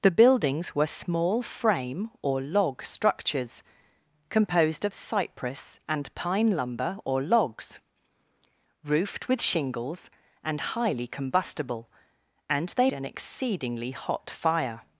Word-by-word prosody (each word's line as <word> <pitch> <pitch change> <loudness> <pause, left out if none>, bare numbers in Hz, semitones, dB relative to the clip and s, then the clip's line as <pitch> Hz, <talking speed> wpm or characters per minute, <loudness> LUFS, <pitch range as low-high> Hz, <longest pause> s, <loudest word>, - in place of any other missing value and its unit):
The 195 - +8
buildings 180 - +5
were 150 +1 +2
small 175 +9 +2
frame 195 - -1
or 135 -1 0
log 155 -1 0
structures, 130 -5 0 0.7
composed 175 -7 +2
of 205 -1 -1
cypress 140 - -3
and 150 -2 -3
pine 195 +6 +1
lumber 130 +1 -2
or 135 0 0
logs, 155 - +1 1.0
roofed 155 - -1
with 255 -1 +2
shingles, 135 0 +2 0.3
and 155 -1 -2
highly 220 - -1
combustible, 130 -3 -2 0.6
and 150 +4 0
they 250 +6 +3
an 135 - -6
exceedingly 130 - 0
hot 130 - -5
fire. 160 -9 -1
155 Hz, 110 wpm, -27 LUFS, 135-195 Hz, 1.0 s, The